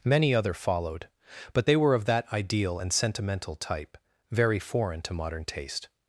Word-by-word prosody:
Many 145 Hz, +2 st, +5 dB
other 110 Hz, -5 st, +2 dB
followed, 85 Hz, -1 st, -3 dB, 0.5 s
but -, -, +2 dB
they 150 Hz, -, +7 dB
were 150 Hz, -3 st, +6 dB
of 110 Hz, -5 st, +1 dB
that 115 Hz, -1 st, +1 dB
ideal 100 Hz, -3 st, -1 dB
and 90 Hz, 0 st, -4 dB
sentimental 100 Hz, -7 st, 0 dB
type, 80 Hz, -1 st, -7 dB, 0.3 s
very 115 Hz, -2 st, +3 dB
foreign 95 Hz, -6 st, -3 dB
to -, -, -6 dB
modern 80 Hz, -1 st, -6 dB
taste. 70 Hz, -3 st, -6 dB
100 Hz, 170 wpm, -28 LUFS, 85-115 Hz, 0.5 s, they